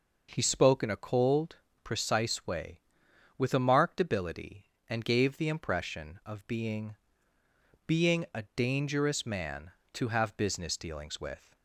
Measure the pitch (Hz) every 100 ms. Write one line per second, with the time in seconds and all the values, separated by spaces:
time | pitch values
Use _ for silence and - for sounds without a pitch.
0 | _ _ - - - - 135 131 113 98
1 | - 127 127 147 160 - _ _ - 113
2 | - 110 117 - - 85 85 85 _ _
3 | _ _ _ - 127 135 127 127 170 -
4 | 175 104 87 80 85 95 _ _ _ 117
5 | 113 120 135 - 156 160 - 90 - 87
6 | 76 82 - 107 - 117 113 107 110 107
7 | _ _ _ _ _ _ _ _ - 160
8 | 170 170 - 113 107 - 123 139 143 143
9 | 147 143 120 98 78 69 78 _ _ -
10 | 123 113 113 - 104 - 85 - 85 76
11 | 76 - 73 - _ _